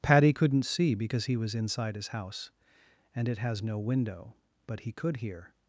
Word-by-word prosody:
Paddy 145 0 +9
couldn't 140 -2 +4
see 160 +2 +2
because 110 +1 -2
he 125 - +1
was 110 -1 -2
inside 110 0 -2
his 105 0 -7
house, 110 -3 -8 0.6
and 120 0 -2
it 120 -3 -2
has 115 -2 -3
no 110 -1 -3
window, 110 -3 -2 0.3
but 110 -3 -7
he 115 - -8
could 165 +4 -3
hear. 100 -8 -10
115 Hz, 190 wpm, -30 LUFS, 105-130 Hz, 0.6 s, Paddy